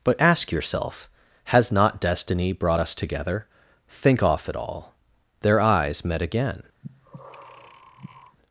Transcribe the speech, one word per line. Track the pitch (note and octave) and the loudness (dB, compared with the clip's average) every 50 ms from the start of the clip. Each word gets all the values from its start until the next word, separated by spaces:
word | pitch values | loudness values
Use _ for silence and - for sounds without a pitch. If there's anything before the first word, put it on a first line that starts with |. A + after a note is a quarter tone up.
| _ | _
But | B2+ A#2 - | 0 0 4
ask | D#3 E3+ E3+ - - - | 4 4 4 2 0 -2
yourself | - D#2 - - - - - - - - - - _ _ _ _ _ _ _ | -4 -4 -4 -4 -6 -6 -6 -8 -10 -16 -20 -20 _ _ _ _ _ _ _
has | - - B2 A#2 - | 4 4 4 4 4
not | G#2+ G2 G#2 G#2+ - - | 4 4 4 2 2 -2
destiny | - F2 F2 - - - F#2 F2 F2+ F#2 F#2 | -2 -2 -2 -2 -2 -2 -2 -2 0 -2 -2
brought | - F2 E2+ E2 E2 | -2 0 0 0 0
us | E2+ - - | 0 -2 -4
together? | - - - E2+ F2 D2+ F2 F2+ A2 - _ _ _ _ _ _ _ _ _ | -6 -6 -6 -6 -6 -4 -4 -6 -6 -6 _ _ _ _ _ _ _ _ _
Think | - - - C#3 C3 A#2 | -20 0 2 2 4 4
off | G#2 E2+ D2+ - - D#2+ | 2 2 0 0 -4 -8
it | D2+ | -8
all!" | - A#1 - - - - - _ _ _ _ _ _ _ _ _ _ | -8 -8 -8 -10 -12 -14 -18 _ _ _ _ _ _ _ _ _ _
Their | - G#2 G#2+ G#2+ | 2 2 4 4
eyes | G#2 A2 G#2 F2 D2+ C#2+ D2+ - - | 4 4 4 2 2 0 -4 -4 -4
met | F2+ E2 D#2+ | -4 -2 -2
again. | E2+ D#2 - A2+ C#3 B2 D#2+ - - - _ _ - - - _ _ _ - - - - - - - - - - - - - - - - _ - - - - - - - _ _ _ _ | -4 -2 -2 -2 -2 -4 -6 -10 -16 -20 _ _ -20 -20 -20 _ _ _ -20 -20 -20 -20 -20 -20 -20 -20 -20 -20 -20 -20 -20 -20 -20 -20 _ -20 -20 -20 -20 -20 -20 -20 _ _ _ _